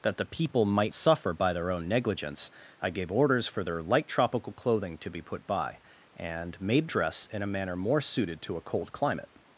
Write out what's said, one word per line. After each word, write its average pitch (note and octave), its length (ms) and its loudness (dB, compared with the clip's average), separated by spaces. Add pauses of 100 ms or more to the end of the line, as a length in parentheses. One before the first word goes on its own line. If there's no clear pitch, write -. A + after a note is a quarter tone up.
That G#2 160 0
the G2+ 80 0
people B2+ 400 2
might G#2 280 4
suffer D3+ 400 4
by F2+ 200 2
their F2 160 -2
own F2 180 -2
negligence, F#2+ 600 0 (320)
I F#2+ 80 0
gave F2+ 220 -4
orders B2+ 360 4
for G2+ 160 -4
their E2+ 180 -4
light G#2+ 260 2
tropical A#2+ 440 0
clothing G2 480 0
to F#2+ 100 -8
be F2 120 -8
put - 240 -10
by, D#2+ 340 -4 (360)
and E2+ 440 -8
made B2+ 280 2
dress E2+ 440 0
in G2+ 120 -4
a G2+ 40 -2
manner G2 280 -2
more A2+ 260 2
suited E2+ 420 -2
to F#2 140 -6
a D#2+ 40 -4
cold F2 320 -4
climate. A#2 380 -4 (260)